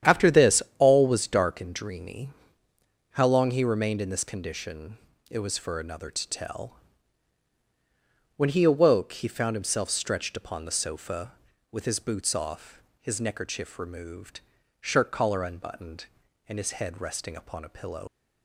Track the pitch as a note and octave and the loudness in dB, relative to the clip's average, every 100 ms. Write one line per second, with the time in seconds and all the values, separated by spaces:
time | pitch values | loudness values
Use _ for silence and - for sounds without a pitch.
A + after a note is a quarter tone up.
0 | - D3+ F3+ D3+ B2 - - _ C3+ C#3 | 6 6 8 8 8 6 -2 _ 8 8
1 | C3 A#2+ - G#2 F2 - F2+ F2+ G#2 F2+ | 6 2 2 2 2 -2 -12 -10 -10 -10
2 | F2 - C#3 - _ _ _ _ _ _ | -12 -12 -12 -14 _ _ _ _ _ _
3 | _ - B2+ B2+ B2+ B2+ B2 G#2+ G#2+ G#2 | _ 2 4 6 4 2 0 0 0 -2
4 | G2 F#2+ - G2+ E2+ - - D#2 D#2+ A2 | -4 -4 -6 -6 -8 -8 -10 -12 -14 -16
5 | _ _ _ A2+ G2+ - - E2 E2 D#2 | _ _ _ -6 -4 -6 -6 -6 -6 -10
6 | D#2+ - - - - - A#2+ - _ _ | -8 -8 -6 -8 -8 -8 -12 -14 _ _
7 | _ _ _ _ _ _ _ _ _ _ | _ _ _ _ _ _ _ _ _ _
8 | _ _ _ - C#3+ D#3+ E3 C#3+ E3 G#2+ | _ _ _ -2 0 6 4 8 6 6
9 | F2+ - A2+ - A2+ G#2+ F#2+ A2+ F#2+ - | 2 -8 -8 -2 -2 -2 -4 -4 -2 -4
10 | - F#2+ - - - E2 D#2+ - - D#2 | -2 -4 -4 -10 -8 -10 -6 -4 -4 -8
11 | - F2 F2+ _ _ _ _ A2+ B2 G#2+ | -8 -8 -8 _ _ _ _ -8 -4 -4
12 | - G#2 - F#2 D#2 D#2 - - _ _ | -6 -6 -4 -4 -4 -8 -16 -20 _ _
13 | - G#2+ A2+ - F#2 - F2 - F2 F2 | -8 -4 -6 -6 -10 -8 -10 -10 -12 -10
14 | E2+ F2 - - _ _ _ _ - C#3 | -12 -14 -16 -20 _ _ _ _ 2 2
15 | A#2+ - A2 G2 F2+ F2 - - E2+ D#2+ | 2 0 0 0 -4 -8 -12 -12 -14 -14
16 | - _ _ _ _ G#2 G2 - F#2+ F2+ | -18 _ _ _ _ -6 -6 -6 -8 -6
17 | E2+ - - D#2+ - D#2+ D#2 - F#2+ E2 | -8 -8 -10 -14 -12 -12 -12 -12 -10 -10
18 | G2 _ _ _ | -12 _ _ _